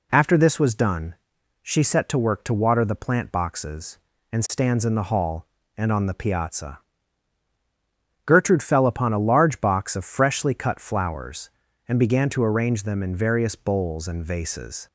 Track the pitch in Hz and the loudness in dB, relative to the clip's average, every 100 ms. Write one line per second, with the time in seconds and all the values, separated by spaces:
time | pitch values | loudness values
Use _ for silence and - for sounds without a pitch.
0 | _ 139 151 170 160 - 143 107 110 85 | _ 2 4 4 4 4 0 2 0 0
1 | 80 - _ _ _ _ - 156 147 165 | -6 -12 _ _ _ _ -4 -2 2 0
2 | - 139 113 101 - 107 110 117 107 107 | 0 0 0 -2 -2 0 2 2 0 -2
3 | - 123 - 90 85 - 78 78 - - | -2 -4 -2 -2 -2 -6 -10 -10 -12 -18
4 | _ _ _ 113 110 - 127 120 113 110 | _ _ _ -4 -2 0 0 2 0 -2
5 | 92 107 85 82 - _ _ - 110 104 | 0 0 0 -6 -12 _ _ -4 0 0
6 | 98 90 110 90 80 - 71 69 _ _ | 0 -2 -2 -2 -4 -8 -12 -14 _ _
7 | _ _ _ _ _ _ _ _ _ _ | _ _ _ _ _ _ _ _ _ _
8 | _ _ - 170 180 170 - 143 127 - | _ _ 4 4 6 2 4 4 4 2
9 | 123 104 107 131 160 123 104 95 - 95 | 0 0 2 4 4 2 0 0 -2 -8
10 | - - 135 - 147 120 131 - - 104 | -8 0 0 2 -2 -2 -4 -6 -4 -4
11 | 90 78 62 - - _ _ _ - 120 | -2 -6 -10 -12 -16 _ _ _ -2 2
12 | 117 127 139 131 113 107 120 113 104 101 | 2 2 0 0 0 0 0 -2 -2 -4
13 | 92 90 110 117 113 - - 98 90 80 | -4 -2 0 0 -2 -2 -2 0 -2 -4
14 | 82 85 82 87 82 - 58 - - | -6 -6 -4 -4 -4 -8 -10 -14 -14